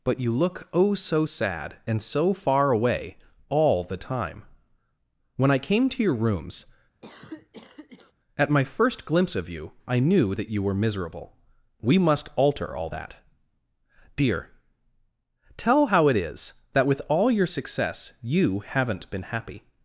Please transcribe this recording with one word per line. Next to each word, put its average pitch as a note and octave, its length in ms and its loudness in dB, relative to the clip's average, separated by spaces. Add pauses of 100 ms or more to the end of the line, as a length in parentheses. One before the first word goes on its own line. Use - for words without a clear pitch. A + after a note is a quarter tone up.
But B2+ 160 0
you A#2 160 0
look F3 380 -2
oh, G3+ 220 4
so D#3+ 300 0
sad F#2 640 -4
and A2 160 0
so E3+ 320 0
far C#3 380 2
away A2 460 0 (320)
all C#3 340 2
the F2+ 140 -6
time! G2+ 480 -6 (880)
When C3+ 160 4
I C#3 80 2
came A#3 300 2
to - 140 -2
your F3 120 2
rooms, G#2 580 -2 (1600)
at C#3 120 0
my C#3+ 140 2
first - 420 -2
glimpse F3 300 0
of F2 140 -4
you D#2+ 240 -10 (140)
I B2 120 0
knew C3 360 4
that G#2 140 -6
you G#2 120 -2
were G2 140 0
miserable. F#2+ 600 -4 (420)
We B2 180 4
must E3 380 2
alter C#3 400 0
all E2 140 -6
that, D2+ 280 -10 (1000)
dear. A2+ 340 0 (1040)
Tell C#4+ 300 2
how F#3 240 4
it C3 80 4
is - 380 -4 (180)
that C3+ 140 2
with C#3 220 0
all F#3 220 2
your G#3 160 2
success - 680 -6 (100)
you A#2+ 380 0
haven't B2 500 -4
been F#2+ 140 -6
happy?" - 420 -10 (180)